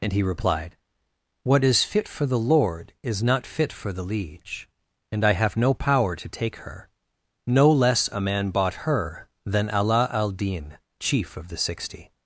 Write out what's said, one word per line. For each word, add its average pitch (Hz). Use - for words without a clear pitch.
and 113
he 101
replied, 85
"What 135
is 131
fit -
for -
the 127
lord 113
is 104
not 123
fit 156
for -
the 90
liege 90
and 107
I 104
have 104
no 123
power 123
to 85
take -
her: -
no 135
less 127
a 104
man 98
bought 95
her 90
than 104
Ala 107
al 107
Din, 92
Chief -
of 82
the 85
Sixty." -